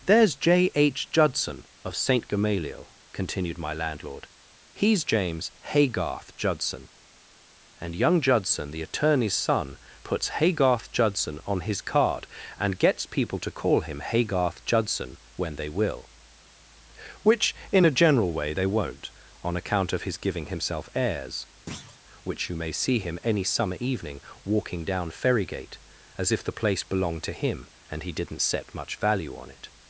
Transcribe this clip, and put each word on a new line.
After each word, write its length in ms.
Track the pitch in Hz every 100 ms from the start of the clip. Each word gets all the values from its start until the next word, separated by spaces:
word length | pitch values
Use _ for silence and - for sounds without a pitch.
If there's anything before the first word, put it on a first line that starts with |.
"There's 320 | - 220 214
J 360 | - 165 180 180
H. 380 | 147 147 135 -
Judson 520 | 160 151 131 - 71 - -
of 100 | 92
Saint 320 | - - 127 -
Gamaliel," 640 | 101 107 101 76 64 - - -
continued 480 | - 92 - 87 80
my 160 | 78
landlord 520 | 78 80 73 73 69 - - - - -
"he's 300 | - 214 208
James 480 | - 110 90 82 - - -
Haygarth 600 | 147 139 98 80 69 -
Judson; 520 | - 101 82 - 67 65 - - - - - - - - -
and 160 | 85
young 240 | 85 127 175
Judson 520 | 135 120 92 - 73
the 100 | 80
attorney's 540 | 80 - 151 139 110
son 420 | - - 127 69 69 - -
puts 380 | - - - -
'Haygarth 500 | 175 160 135 120 -
Judson' 500 | - 110 98 - 76
on 160 | - 95
his 220 | 90 101
card, 420 | - 147 113 71 - - - -
and 200 | 101 92
gets 260 | 170 -
people 320 | - - 120 95
to 100 | 101
call 300 | - 180 135
him 200 | 80 71
Haygarth 640 | - 117 110 95 87 -
Judson 540 | - 113 110 - 64 65 -
when 200 | - 85
they 140 | 73 76
will 400 | 80 104 64 - - - - - - - - - - - -
which 320 | 208 226 - - -
in 140 | 190
a 80 | 170
general 400 | 131 170 135 92
way 220 | 78 73
they 120 | 80 98
won't, 460 | 107 76 69 - - - -
on 160 | 87 87
account 340 | - 104 90
of 120 | 90
his 120 | - -
giving 300 | 98 85 76
himself 420 | 87 - 78 -
airs, 520 | 131 123 78 65 - - - - - - - - -
which 260 | 95 82 -
you 60 | 82
may 160 | 82
see 260 | - - 123
him 220 | 92 85
any 220 | 120 104
summer 340 | 92 - 101 90
evening 400 | 123 120 76 69 - -
walking 400 | 95 107 - 87
down 280 | 80 92 85
Ferrygate 680 | - 127 123 90 69 67 - - - - -
as 140 | 95
if 120 | 110
the 160 | - -
place 240 | 107 95
belonged 400 | - 95 90 82
to 100 | -
him, 340 | - 139 78 - - -
and 140 | 78
he 80 | 90
didn't 280 | 80 85 76
set 340 | - 76 -
much 240 | 82 71 -
value 380 | 107 104 76 64
on 140 | 64
it. 180 | - - -